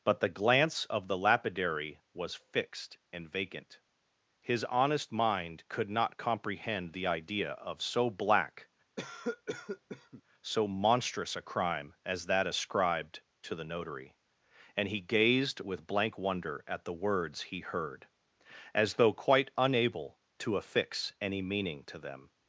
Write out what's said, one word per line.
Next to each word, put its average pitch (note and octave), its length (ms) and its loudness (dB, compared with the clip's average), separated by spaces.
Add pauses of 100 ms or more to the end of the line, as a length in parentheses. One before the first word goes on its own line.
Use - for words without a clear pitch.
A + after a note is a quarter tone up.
But G#2+ 160 4
the G#2 100 2
glance B2 560 2
of G2 220 -4
the F#2+ 100 0
lapidary F#2 800 0 (140)
was E2+ 220 -6
fixed - 640 -8 (160)
and E2+ 180 -12
vacant; F2+ 500 -8 (600)
his A#2+ 220 -2
honest C#3+ 480 2
mind F#2+ 580 0
could G#2 220 -2
not A2+ 260 0
comprehend G2+ 760 -4
the F#2 120 -6
idea E2+ 460 0
of - 320 -8
so A#2+ 260 0
black, G2 580 0 (1700)
so G#2+ 280 0
monstrous G2+ 680 2
a - 80 -6
crime D#2+ 540 -2 (100)
as F#2 200 -2
that F#2+ 200 2
ascribed E2+ 760 0 (200)
to - 140 -6
the D#2+ 80 -6
notary, D#2+ 520 -8 (600)
and G2+ 140 0
he G#2 100 -4
gazed A#2 600 4
with F2 280 -6
blank G2+ 300 0
wonder F2+ 500 -2
at F2+ 160 -6
the F2+ 80 -6
words E2+ 520 -2
he F2+ 180 -10
heard, D#2 460 -6 (680)
as G#2 220 2
though A2 180 8
quite C3+ 420 4
unable A#2+ 640 2 (200)
to G2+ 180 0
affix - 640 -2
any G2 200 -2
meaning F#2 440 -2
to - 120 -14
them. C#2 340 -12 (160)